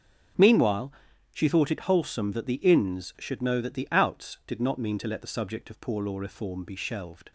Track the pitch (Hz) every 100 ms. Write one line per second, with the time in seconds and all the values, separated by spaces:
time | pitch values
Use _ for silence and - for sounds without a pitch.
0 | _ _ _ - 202 220 113 101 135 -
1 | _ _ _ - 151 165 139 156 - 185
2 | 151 - 104 113 120 131 180 165 98 92
3 | 90 - - 123 127 123 120 131 - 175
4 | 123 - - - - 107 160 131 110 104
5 | 113 104 - - 98 110 - 107 - 104
6 | 101 98 98 - 101 92 87 95 - 110
7 | 87 85 -